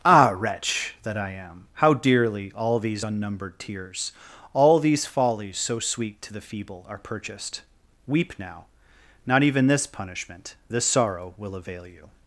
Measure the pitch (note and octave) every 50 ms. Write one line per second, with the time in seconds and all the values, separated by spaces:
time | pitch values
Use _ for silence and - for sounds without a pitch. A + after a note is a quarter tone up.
0 | _ E3+ F#3 D#3 C3 A2+ G2 F#2 G#2+ G#2+ G2 F#2+ - - - - - - - _
1 | - A2 G#2 G#2 G2+ F#2+ F#2+ F#2+ F#2 F2 E2+ F2+ - _ _ - D#3 D#3 D3+ B2
2 | - C3+ B2+ B2 A#2 A2+ G#2 G2+ G2 G2 - A2+ A2 A#2 A#2 A#2 G#2 A2+ G#2+ G#2
3 | A2 G#2+ G#2+ G#2 G#2 G#2 G2+ F#2 G2 F#2+ - _ - - G2+ F#2+ F#2 F#2 F#2 -
4 | - - _ - - - - - - - - C3+ C#3 D3+ E3 D#3+ D3 D#3 D3+ C#3+
5 | - - - C#3 B2+ B2 A2+ G#2 G#2 G2 F2+ - - - A#2+ A2+ - - - -
6 | A2+ G#2+ G#2 _ - - G#2 G#2 - - - G#2 G2+ - G2 F2+ F#2 G2 G#2 F#2+
7 | - - A2+ G#2 - - G#2 G#2 - - - - - _ _ _ _ _ _ _
8 | _ B2+ C#3 E3 E3+ - - - F#2+ F2+ E2+ F2 - _ _ _ _ _ _ _
9 | _ _ _ _ _ B2+ B2+ C3+ C#3+ D3 C3+ C#3 C3 C3+ C#3+ C#3 - - - -
10 | G2 F#2 F2+ - - - E2+ F2 _ - - _ _ _ A2 A#2+ - - - C3+
11 | A#2 G#2 F#2 F2 F2+ F#2 F2+ G#2 G#2 G2 G2 F#2+ F2 - F2+ F2+ F2 F2+ F2+ D#2+
12 | D2+ G#2 _ _ _